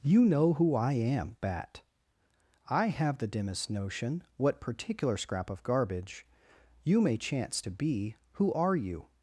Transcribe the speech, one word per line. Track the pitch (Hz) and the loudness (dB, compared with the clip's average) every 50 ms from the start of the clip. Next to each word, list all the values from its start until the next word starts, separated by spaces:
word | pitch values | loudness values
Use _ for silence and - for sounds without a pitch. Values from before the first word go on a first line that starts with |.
| - | 4
You | 139 185 233 247 | 6 6 6 8
know | 214 156 143 156 170 165 | 6 6 6 4 4 4
who | 143 165 170 143 | 4 4 4 4
I | 110 113 135 147 | 2 2 2 2
am, | 117 113 120 139 123 78 - 110 _ | 2 2 2 0 0 -2 -6 -6 _
bat | - 95 90 85 - _ - - _ _ _ _ _ _ _ _ _ _ _ _ _ _ _ _ _ | -4 -4 -2 -4 -6 _ -16 -20 _ _ _ _ _ _ _ _ _ _ _ _ _ _ _ _ _
I | - 131 165 220 | -2 0 0 0
have | 220 160 - 156 147 139 - | 0 0 0 0 -2 0 -2
the | 117 | -4
dimmest | 104 - 110 101 98 92 - - - | -4 -2 -2 -2 -2 -4 -6 -6 -4
notion | 104 101 98 95 - - 117 120 151 175 - _ _ | -4 -4 -4 -4 -4 -6 -4 -4 -4 -6 -8 _ _
what | - 131 143 - - | 0 0 0 0 0
particular | - - 117 - - - 214 - - 131 104 | -8 -8 -8 -8 -6 -8 -4 -2 0 0 0
scrap | 92 - - - 92 92 - | -2 -4 -4 -4 -4 -4 -6
of | 98 92 | -8 -8
garbage | _ - 123 135 123 95 95 90 92 - - - - _ _ _ _ _ - - - _ - _ _ | _ 0 2 2 2 0 -2 -6 -6 -10 -16 -18 -20 _ _ _ _ _ -20 -20 -20 _ -20 _ _
you | 151 190 233 | 2 2 4
may | 220 156 113 | 4 2 0
chance | 113 - - 147 131 110 - - - | 0 -2 -2 -2 -2 -2 -2 -6 -6
to | - 107 | -6 -6
be. | 95 - 143 160 139 101 101 110 113 _ _ _ _ | -6 -2 -2 -2 0 -2 -4 -6 -8 _ _ _ _
Who | - 202 190 - | 0 0 0 2
are | 156 170 185 190 | 2 0 2 0
you?" | 160 107 92 85 82 - _ _ _ | 0 -2 -4 -6 -8 -10 _ _ _